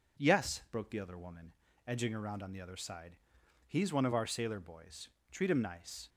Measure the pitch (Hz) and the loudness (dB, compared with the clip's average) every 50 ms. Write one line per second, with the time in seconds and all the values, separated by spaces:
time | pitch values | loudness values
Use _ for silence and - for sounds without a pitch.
0 | _ _ _ - 143 147 185 190 - - - - - _ - 113 101 - - 107 | _ _ _ 4 6 8 8 8 6 -2 -6 -6 -8 _ -6 -6 -4 -4 -6 -6
1 | 98 87 90 87 87 87 85 85 82 80 - _ _ _ _ _ _ 120 123 120 | -6 -6 -10 -10 -10 -12 -12 -12 -16 -18 -18 _ _ _ _ _ _ -4 -2 0
2 | 120 117 110 110 104 104 104 101 98 95 95 95 90 87 92 - - - 98 85 | 0 0 0 0 -2 -2 -4 -4 -6 -6 -8 -8 -8 -8 -8 -8 -8 -8 -8 -10
3 | 82 85 85 _ _ _ _ - _ _ _ _ _ _ - 147 202 190 151 139 | -10 -14 -18 _ _ _ _ -20 _ _ _ _ _ _ 0 0 2 4 4 4
4 | 131 127 120 117 110 - - - 117 113 107 101 85 85 82 82 80 85 - - | 4 6 4 4 2 2 0 0 0 0 -2 -4 -6 -12 -16 -16 -16 -16 -14 -16
5 | - - _ _ _ _ - - 190 - - 135 110 92 87 87 - - - - | -16 -16 _ _ _ _ -2 0 2 4 4 4 4 2 -4 -10 -12 -12 -12 -12
6 | - - _ | -14 -16 _